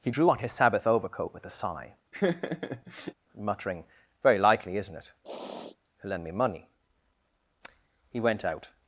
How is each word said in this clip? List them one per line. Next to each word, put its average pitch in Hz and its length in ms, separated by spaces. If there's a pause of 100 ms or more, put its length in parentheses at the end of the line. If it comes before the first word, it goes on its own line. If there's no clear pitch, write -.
He 123 100
drew 143 220
on 156 120
his 120 120
Sabbath 104 340
overcoat 110 480
with - 120
a 92 40
sigh, 76 440 (1400)
muttering, 95 500 (380)
"Very 120 160
likely, 101 380
isn't 92 200
it, - 180 (880)
he'll 101 100
lend 87 120
me 82 80
money!" 104 380 (1400)
he 120 100
went 110 240
out. 78 240 (180)